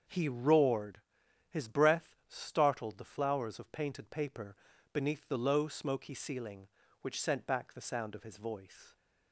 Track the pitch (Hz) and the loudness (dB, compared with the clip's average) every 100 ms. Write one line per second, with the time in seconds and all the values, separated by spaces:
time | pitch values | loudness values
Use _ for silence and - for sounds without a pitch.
0 | _ 180 156 120 131 160 139 110 104 95 | _ -2 -2 0 6 8 8 4 -2 -14
1 | _ _ _ _ _ 165 113 139 151 165 | _ _ _ _ _ -8 -4 6 6 6
2 | - _ _ - - - 147 131 117 101 | -2 _ _ -16 -4 4 4 4 -8 -10
3 | 107 - 139 143 113 104 101 - 147 135 | -12 -2 0 0 -2 -8 -12 -6 -6 -6
4 | 110 - 147 - 101 98 - _ _ 151 | -10 -6 -6 -6 -12 -14 -20 _ _ -2
5 | 139 151 _ 127 127 147 151 - 147 135 | -2 -4 _ -2 2 2 0 -4 -4 -4
6 | - 139 - 127 113 101 101 _ _ _ | -6 -12 -8 -8 -8 -12 -18 _ _ _
7 | 135 - - 135 - 127 - - - 120 | -10 -4 -2 -2 0 -4 -4 -14 -6 -6
8 | 110 104 113 101 113 104 95 - - _ | -4 -8 -14 -8 -8 -8 -12 -20 -20 _
9 | _ _ _ | _ _ _